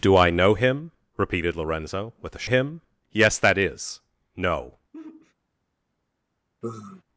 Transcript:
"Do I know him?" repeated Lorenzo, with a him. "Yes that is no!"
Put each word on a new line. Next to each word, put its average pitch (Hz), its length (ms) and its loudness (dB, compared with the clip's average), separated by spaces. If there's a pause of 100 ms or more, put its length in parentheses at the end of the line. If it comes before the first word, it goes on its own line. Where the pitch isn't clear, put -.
"Do 95 160 6
I 87 140 6
know 90 240 4
him?" 131 380 -2 (240)
repeated 87 400 -2
Lorenzo, 80 640 -6
with 85 120 -12
a - 120 -14
him. 131 380 -2 (260)
"Yes 107 300 4
that 98 180 4
is - 440 -4 (340)
no!" 85 440 -4 (2500)